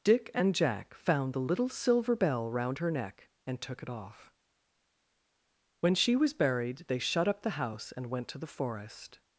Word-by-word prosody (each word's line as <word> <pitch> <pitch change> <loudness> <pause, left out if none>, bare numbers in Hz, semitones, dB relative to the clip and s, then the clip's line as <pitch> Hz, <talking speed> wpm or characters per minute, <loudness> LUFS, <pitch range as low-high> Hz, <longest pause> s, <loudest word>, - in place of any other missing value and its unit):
Dick 225 +2 +5
and 190 +1 +3
Jack 130 - 0
found 140 -6 +1
the 135 - -2
little 180 - +1
silver 240 -2 +3
bell 135 - +1
round 125 +3 -2
her 170 0 0
neck 130 - -5 0.2
and 130 -1 -5
took 125 -1 -8
it - - -9
off. 110 -4 -12 1.5
When 175 +2 +5
she 240 +7 +5
was 295 +1 +4
buried 125 - 0
they 130 -1 -1
shut 170 +8 +2
up 205 0 +1
the 225 -3 -3
house 110 -2 -5
and 125 -1 -8
went 125 -1 -5
to - - -8
the 160 - -8
forest. 115 -7 -8
135 Hz, 185 wpm, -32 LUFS, 125-195 Hz, 1.5 s, Dick